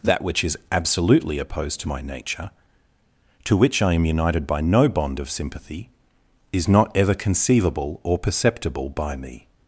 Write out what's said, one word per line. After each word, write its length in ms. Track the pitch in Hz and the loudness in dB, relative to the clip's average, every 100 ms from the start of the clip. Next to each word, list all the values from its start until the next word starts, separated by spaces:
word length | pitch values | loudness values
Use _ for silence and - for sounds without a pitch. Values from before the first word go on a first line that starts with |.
That 200 | 110 - | 0 0
which 200 | 92 - | -2 -2
is 140 | 85 73 _ | -4 -6 _
absolutely 680 | 92 85 - 87 151 78 73 | -2 0 0 4 4 4 -6
opposed 420 | 67 - 73 - | -4 -6 -6 -6
to 80 | 78 | -6
my 140 | 67 | -6
nature, 500 | 67 65 - - 87 _ _ _ _ _ _ _ _ _ | -8 -10 -10 -10 -10 _ _ _ _ _ _ _ _ _
to 120 | - 98 | 0 4
which 260 | 127 - | 4 2
I 120 | 98 | 2
am 100 | 82 | 4
united 420 | 80 80 82 80 69 | 2 2 2 0 -2
by 140 | 73 | -2
no 280 | 80 110 143 | 2 4 4
bond 300 | 87 73 67 | 0 -4 -6
of 120 | 69 | -8
sympathy, 600 | - 78 - - 78 113 _ _ _ _ _ _ | -8 -8 -10 -12 -14 -14 _ _ _ _ _ _
is 160 | 95 87 | -2 4
not 220 | 101 101 | 4 4
ever 200 | 98 98 | 2 2
conceivable 840 | 95 104 90 - 123 90 76 71 78 | 2 0 -2 2 4 4 0 -6 -6
or 160 | - 87 | -2 0
perceptible 720 | - - - - - 67 67 | 0 0 0 0 -8 -6 -6
by 280 | 71 76 69 | -6 -6 -6
me. 320 | 65 62 _ _ | -12 -16 _ _